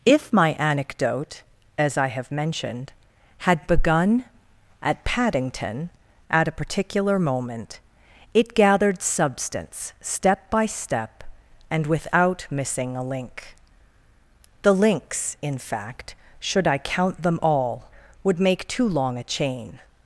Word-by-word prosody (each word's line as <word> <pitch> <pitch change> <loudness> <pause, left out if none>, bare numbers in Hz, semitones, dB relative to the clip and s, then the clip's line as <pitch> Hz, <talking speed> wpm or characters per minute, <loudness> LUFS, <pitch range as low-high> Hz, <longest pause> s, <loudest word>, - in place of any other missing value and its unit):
If 275 +1 +6
my 165 -7 +6
anecdote, 140 -2 -2 0.3
as 150 -3 +1
I 135 -2 +2
have 130 0 -8
mentioned, 145 -4 -4 0.5
had 175 -4 +2
begun, 175 +8 +3 0.6
at - - -2
Paddington, 150 - -2 0.4
at 160 0 +4
a 160 - -5
particular 200 +4 -1
moment, 125 - -3 0.5
it 230 +1 +3
gathered 200 -2 +5
substance 150 -11 -2
step 195 0 +1
by 220 -1 +3
step 110 - -5 0.5
and 160 0 0
without 175 +3 +2
missing 130 -2 -3
a 125 - -5
link. 130 -3 -9 1.1
The 200 - +8
links, 195 - +1
in 145 -3 -5
fact, - - -9 0.2
should 190 -3 +1
I 140 -4 +3
count 180 0 -1
them 170 -1 +1
all, 135 -7 0 0.3
would 195 -2 +2
make 185 -2 +2
too 250 -3 0
long 130 -7 -1
a - - -9
chain. 130 -6 -4
160 Hz, 125 wpm, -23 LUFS, 130-195 Hz, 1.1 s, The